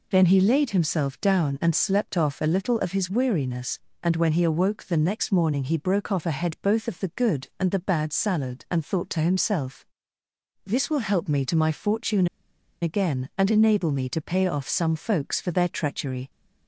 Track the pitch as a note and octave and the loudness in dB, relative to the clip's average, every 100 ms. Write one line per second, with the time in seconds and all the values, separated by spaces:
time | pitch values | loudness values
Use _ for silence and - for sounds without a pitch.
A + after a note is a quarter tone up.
0 | _ F#3 F3 F#3+ G3 C4+ D4 F#3+ D#3+ D#3+ | _ 4 6 6 4 2 2 0 0 0
1 | C#3 - G3 F#3+ D3 C#3 E3 D#3+ - G3 | -2 0 0 2 0 0 0 0 0 -2
2 | - F3+ D3 - D#3 F3+ A3 A#3 F3 F#3+ | 0 -2 -2 0 0 0 0 -2 0 -2
3 | F#3 G#3 C4 F3 B2+ B2 B2 - - - | -2 -2 0 0 -2 -6 -8 -12 -16 -6
4 | E3+ E3 E3 D#3+ E3+ D#3 F#3+ G#3+ - D#3+ | -2 0 2 2 0 2 -2 -2 -4 0
5 | D#3+ G#3+ - F#3 D#3+ C#3+ C3 D#3+ F#3 G3+ | 0 -2 0 0 2 -2 -2 -2 0 -2
6 | - F#3+ E3 C#3+ F3 - G3 A3 - F3+ | -2 -2 -2 -2 -4 -2 -2 0 -2 -6
7 | F#3 - B3 C#3 - _ F#3 F#3+ F#3+ D#3+ | -6 -2 0 0 -6 _ -2 0 0 -2
8 | D3+ - G#3 E3+ C3 B2 - E3+ - F#3 | -2 -2 -2 -2 -2 -6 -4 -4 -2 -4
9 | - - E3 F#3 - F3+ C3 - _ _ | -2 -2 0 0 0 -2 -2 -8 _ _
10 | _ _ _ _ _ _ - A#3+ - D4+ | _ _ _ _ _ _ -4 -2 0 -2
11 | G3 G3 - C#3+ C3 D#3+ D#3 D3+ G#3 A3 | 0 0 0 -2 0 0 0 0 -2 -2
12 | - G3+ F3 _ _ _ _ _ E3+ G3+ | 0 0 0 _ _ _ _ _ -4 0
13 | F#3 C3 C3 - G3 G#3+ A3 G#3 E3 C#3 | 0 -2 -4 -2 2 4 4 4 0 0
14 | B2+ D#3+ - F3+ F#3+ D3+ - - E3 D#3+ | -2 -4 -2 0 0 -2 -4 -2 0 0
15 | - F#3 C#3 - - E3 F3 - D3 - | 0 -2 -2 -4 -2 0 0 0 -4 -2
16 | C3+ B2+ C3 _ _ _ | -4 -4 -6 _ _ _